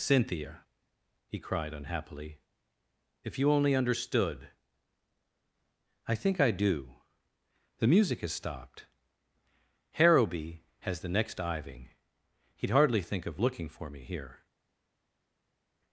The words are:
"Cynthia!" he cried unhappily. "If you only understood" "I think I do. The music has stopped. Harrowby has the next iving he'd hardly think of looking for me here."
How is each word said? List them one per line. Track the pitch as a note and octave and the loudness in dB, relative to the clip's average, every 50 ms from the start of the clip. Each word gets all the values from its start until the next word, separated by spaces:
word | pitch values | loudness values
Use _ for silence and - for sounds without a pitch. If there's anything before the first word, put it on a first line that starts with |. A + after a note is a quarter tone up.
"Cynthia!" | - - C#3 C3 A2 - F2+ D#2 D2 D2 D#2 - _ _ _ _ _ _ _ _ _ _ _ _ _ | 2 4 4 4 4 2 -2 -6 -6 -8 -10 -16 _ _ _ _ _ _ _ _ _ _ _ _ _
he | _ - | _ -10
cried | - - - - E2 D#2 D#2 D2+ | -10 -6 -4 -4 -2 -2 -4 -6
unhappily. | D2 C#2+ D2 E2+ D#2+ D2+ - D2+ C#2+ D2+ D#2+ D#2 _ _ _ _ _ _ _ _ _ _ _ _ _ _ _ _ _ _ | -8 -8 -6 -6 -6 -6 -8 -12 -10 -10 -12 -14 _ _ _ _ _ _ _ _ _ _ _ _ _ _ _ _ _ _
"If | A2+ - | -10 -4
you | B2+ C#3 C#3+ | 0 2 4
only | D3 D3 C#3+ C#3+ C3+ | 4 4 4 4 2
understood" | C3 C3 A#2+ A#2+ - - - - A#2+ G2 E2+ D2+ C2+ C2+ - _ _ _ _ _ _ _ _ _ _ _ _ _ _ _ _ _ _ _ _ _ _ _ _ _ _ _ _ _ _ _ | 2 2 0 -2 -2 -4 0 2 2 2 2 -2 -6 -14 -20 _ _ _ _ _ _ _ _ _ _ _ _ _ _ _ _ _ _ _ _ _ _ _ _ _ _ _ _ _ _ _
"I | - A#2 | -4 -4
think | - - G2 F#2+ - | 0 0 -2 2 2
I | D3 B2 | 2 2
do. | G2 F2 G#2 G2+ F2 C#2+ C2 B1+ B1+ _ _ _ _ _ _ _ _ _ _ _ _ _ _ _ _ | 2 2 2 2 2 0 -4 -10 -18 _ _ _ _ _ _ _ _ _ _ _ _ _ _ _ _
The | _ A#2+ | _ 2
music | A#2 D#3+ G#3 G#3+ D#3 B2 - | 4 6 4 4 2 -2 -4
has | - E2 - | -4 -6 -6
stopped. | - - E2 D2 C2 C2 - _ - - _ _ _ _ _ _ _ _ _ _ _ _ _ _ _ _ _ _ _ _ _ | -6 -6 -8 -8 -8 -12 -16 _ -20 -20 _ _ _ _ _ _ _ _ _ _ _ _ _ _ _ _ _ _ _ _ _
Harrowby | _ - D#3+ E3+ E3 C#3+ A#2 E2+ F2 E2 D#2 E2 E2 D#2+ _ _ _ _ - | _ 6 6 8 8 6 4 2 0 -6 -6 -8 -10 -12 _ _ _ _ -6
has | G2 F2+ E2+ | -6 -6 -4
the | - F2 | -4 -2
next | F2+ G#2 A2 - - | 0 0 0 -2 -4
iving | - F2 E2+ E2 D#2 D2 C#2 B1+ B1 C2 - _ _ _ _ _ _ _ _ _ _ _ _ _ | -6 -4 -4 -4 -6 -6 -10 -14 -14 -16 -18 _ _ _ _ _ _ _ _ _ _ _ _ _
he'd | _ - G2 | _ -4 2
hardly | A2 C3+ D3+ C3+ A#2 G#2 | 4 4 4 4 2 -2
think | F2+ - G#2 F#2 D#2+ | -2 -2 -6 -4 -4
of | E2+ D2+ E2 | -6 -4 0
looking | G#2+ B2+ - - E2 | -2 -2 0 -4 -8
for | D#2 - - D#2+ D2 | -8 -8 -10 -12 -10
me | D2 C#2 B1+ | -10 -12 -10
here." | C#2 F2+ D2+ C2+ C#2+ - _ _ _ _ _ _ _ _ _ _ _ _ _ _ _ _ _ _ _ _ _ _ _ _ _ _ _ _ _ _ _ | -8 -8 -8 -8 -12 -18 _ _ _ _ _ _ _ _ _ _ _ _ _ _ _ _ _ _ _ _ _ _ _ _ _ _ _ _ _ _ _